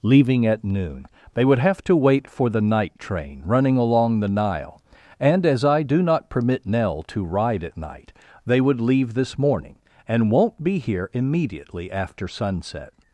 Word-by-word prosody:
Leaving 130 +1 +5
at 110 0 0
noon 90 -10 -5 0.3
they 120 - +2
would 135 -1 +5
have 190 +8 +1
to 185 - +4
wait 135 -3 +3
for 125 -3 -1
the 110 0 -1
night 105 -4 0
train 70 -2 -9
running 130 +5 +3
along 115 -2 +2
the 105 - -1
Nile, 100 -5 -3 0.4
and 165 +7 +3
as 140 -6 +2
I 145 +2 +4
do 150 +4 +1
not 165 -2 +1
permit 125 -1 -1
Nell 110 +2 -1
to 105 -4 -6
ride 100 +2 -2
at 85 - -11
night, 75 -5 -14 0.3
they 125 +2 +3
would 135 -1 +2
leave 130 0 +1
this 130 +1 -3
morning 140 0 -1 0.3
and 115 -1 +1
won't 190 - +2
be 185 +2 0
here 100 - -4
immediately 130 - -4
after 95 0 -6
sunset." 95 -3 -7
120 Hz, 180 wpm, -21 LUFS, 100-135 Hz, 0.4 s, Leaving